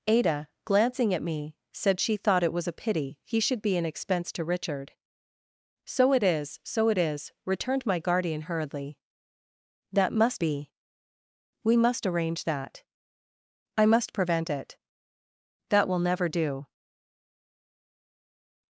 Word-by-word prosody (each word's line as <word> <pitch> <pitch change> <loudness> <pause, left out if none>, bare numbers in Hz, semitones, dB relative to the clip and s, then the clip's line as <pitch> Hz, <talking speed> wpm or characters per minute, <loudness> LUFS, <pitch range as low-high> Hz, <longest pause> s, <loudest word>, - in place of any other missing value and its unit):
Ada, 165 -10 +2 0.2
glancing 225 +1 +3
at 175 - -1
me, 155 -2 -5 0.2
said 195 -3 +1
she 215 0 +2
thought 195 -3 +3
it 165 - +2
was 175 0 -3
a 175 - -2
pity 155 - -3
he 225 - -1
should 225 +1 +1
be 200 -4 +1
an 170 - 0
expense 175 +2 -2
to 165 - -3
Richard. 160 -5 -4 0.9
"So 255 +1 +3
it 260 -4 +4
is, 155 -6 0
so 225 0 +1
it 215 - +2
is," 155 -4 -1
returned 255 +8 -1
my 190 -5 +1
guardian 175 -2 0
hurriedly. 150 -3 -5 0.9
"That 195 -2 +3
must 225 -2 +2
be. 150 -3 -2 0.9
We 230 +1 +4
must 235 -2 +3
arrange 165 -1 -1
that. 140 -4 -4 0.9
I 215 - +6
must 225 +2 +4
prevent 170 -4 0
it. 140 -3 -5 0.9
That 205 -2 +5
will 180 -1 +1
never 180 0 +1
do." 150 -4 -2
180 Hz, 140 wpm, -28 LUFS, 155-215 Hz, 0.9 s, I